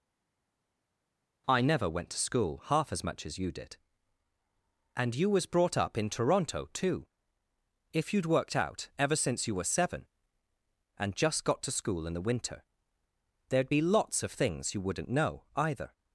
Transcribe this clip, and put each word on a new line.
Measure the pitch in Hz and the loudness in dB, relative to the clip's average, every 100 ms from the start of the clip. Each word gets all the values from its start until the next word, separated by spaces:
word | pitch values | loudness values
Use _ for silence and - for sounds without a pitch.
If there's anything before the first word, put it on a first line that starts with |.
| _ _ _ _ _ _ _ _ _ _ _ _ _ _ - | _ _ _ _ _ _ _ _ _ _ _ _ _ _ 0
I | 127 | 4
never | 131 156 92 | 4 2 0
went | 82 - | -2 -6
to | - | -6
school | - 127 90 69 | -2 0 0 -2
half | - 151 147 | 0 0 0
as | 90 | -4
much | 85 - | -4 -6
as | 80 76 | -10 -6
you | 92 | -6
did; | 67 60 - _ _ _ _ _ _ _ _ _ _ _ | -6 -14 -18 _ _ _ _ _ _ _ _ _ _ _
and | - 123 | -2 -2
you | 120 196 | 2 2
was | 196 | 2
brought | - 175 175 - | 2 2 2 2
up | 85 - | 0 0
in | 107 | -4
Toronto, | - 120 190 160 76 69 | 0 2 2 2 -4 -6
too. | - 185 123 - _ _ _ _ _ _ _ _ | -4 -2 -2 -6 _ _ _ _ _ _ _ _
If | 160 - | -4 0
you'd | 208 165 | 0 4
worked | 151 - 139 | 2 2 -2
out | 78 - - - | -2 -6 -14 -2
ever | 143 151 | 0 2
since | 147 120 - | 0 0 -2
you | |
were | 92 | -2
seven, | 85 - 175 69 - _ _ _ _ _ _ _ _ - | 0 0 0 -2 -10 _ _ _ _ _ _ _ _ -4
and | 101 95 | -4 0
just | 156 - | 0 2
got | - - | 0 -2
to | - | -2
school | - - 87 80 | -4 -2 -2 -2
in | |
the | 85 | -2
winter, | 101 120 - - _ _ _ _ _ _ _ _ _ | -2 -2 -4 -12 _ _ _ _ _ _ _ _ _
there'd | 131 131 | 0 2
be | 147 | 2
lots | 165 208 - - | 4 2 2 -4
of | 101 | -4
things | - 131 73 69 | 0 -2 0 -4
you | 104 | -4
wouldn't | 95 90 78 | -2 -4 -2
know, | 131 139 71 _ - | 0 0 -4 _ -4
either." | 156 135 65 _ _ | -2 -4 -10 _ _